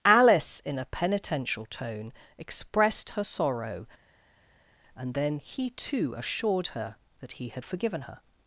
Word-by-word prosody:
Alice 210 -5 +7
in 140 -2 -4
a 130 - -6
penitential 155 - -2
tone 110 0 -8 0.3
expressed 215 +6 +4
her 205 - -3
sorrow, 120 - -1 1.1
and 130 -1 -8
then 145 +1 -2
he 260 -1 -6
too 260 +1 0
assured 190 -5 0
her 110 -1 -8 0.3
that - - -9
he 125 - -9
had 125 +3 -11
forgiven 180 -2 -4
her. 140 - -14
150 Hz, 135 wpm, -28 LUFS, 125-205 Hz, 1.1 s, Alice